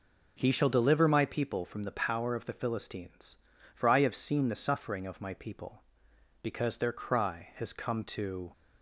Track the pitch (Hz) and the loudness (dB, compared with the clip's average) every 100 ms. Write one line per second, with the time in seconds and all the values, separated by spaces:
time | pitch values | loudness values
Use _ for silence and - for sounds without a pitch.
0 | _ _ _ - 131 131 139 123 120 151 | _ _ _ -2 0 4 4 4 4 6
1 | 160 147 143 - 139 98 87 107 101 - | 6 4 2 -2 -2 -4 -4 -6 -6 -4
2 | - 117 120 120 - - 123 113 - 95 | -4 -2 -2 -4 -6 -4 -4 -4 -6 -12
3 | 87 _ - - _ _ - - 117 131 | -12 _ -18 -18 _ _ -20 0 4 6
4 | 139 - - 147 131 104 - 139 - 98 | 4 2 0 2 2 0 0 -2 -2 -6
5 | 95 90 98 90 113 101 90 - _ _ | -6 -8 -8 -8 -10 -10 -12 -14 _ _
6 | _ _ _ _ 113 - 120 - 120 - | _ _ _ _ -8 -2 -2 0 -2 -2
7 | - 123 101 85 - - 113 - - 113 | -2 0 0 -4 -16 -8 -8 -4 -4 -4
8 | 104 - 101 92 90 - _ _ | -4 -4 -4 -4 -8 -14 _ _